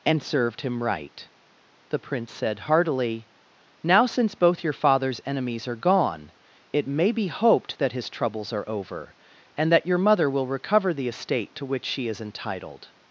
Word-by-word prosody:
"And 155 -3 +3
served 120 -6 -1
him 125 -4 -4
right," 80 -12 -5 0.6
the - - -2
prince 115 -1 -7
said 105 -2 -4
heartily. 130 -7 +1 0.5
"Now 185 +8 +7
since 235 -3 0
both 175 0 +3
your 155 -3 0
father's 135 -3 +2
enemies 125 -4 -4
are 120 - -3
gone, 120 - +1 0.4
it 145 -2 0
may 160 +9 +2
be 225 -4 -1
hoped 225 +7 +2
that 135 -5 +1
his 125 -2 -5
troubles 110 0 -4
are 105 0 -4
over, 100 -6 -7 0.4
and 160 +2 +2
that 165 - +5
your 180 -1 +3
mother 205 -5 +4
will 135 -1 -1
recover 185 +9 +1
the 135 -5 -4
estate 115 -1 -4
to 140 - -7
which 135 -1 -4
she 130 -4 -2
is 110 -1 -5
entitled. 105 -3 -9
135 Hz, 175 wpm, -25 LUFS, 115-165 Hz, 0.6 s, Now